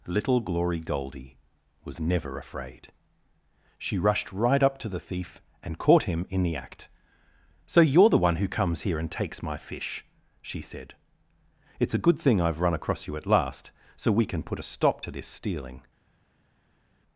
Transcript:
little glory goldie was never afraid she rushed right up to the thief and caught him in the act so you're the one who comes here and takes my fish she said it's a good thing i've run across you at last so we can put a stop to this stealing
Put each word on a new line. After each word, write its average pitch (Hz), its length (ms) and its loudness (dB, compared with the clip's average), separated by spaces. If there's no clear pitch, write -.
little 107 320 2
glory 87 400 0
goldie 69 580 -6
was 76 140 -10
never 80 400 0
afraid 67 500 -12
she - 200 -4
rushed 101 340 0
right 123 320 2
up 135 140 2
to 113 100 -8
the 90 120 -4
thief - 420 -8
and 82 160 -8
caught 156 260 6
him 85 260 0
in 95 120 0
the 85 140 0
act - 320 -12
so - 160 6
you're 160 260 6
the 175 100 4
one 87 200 2
who 95 100 0
comes 85 340 0
here 85 160 -2
and 80 140 -4
takes - 300 -6
my 76 160 -6
fish - 480 -10
she - 200 -8
said 67 340 -10
it's 120 140 2
a 98 120 0
good 170 120 4
thing 113 220 4
i've 82 220 0
run 87 120 2
across - 340 -4
you 76 100 -6
at - 80 -8
last 82 460 0
so - 120 0
we 107 140 2
can 82 180 -2
put - 180 -6
a 76 40 -6
stop - 400 -2
to - 140 -10
this 71 160 -6
stealing 67 560 -6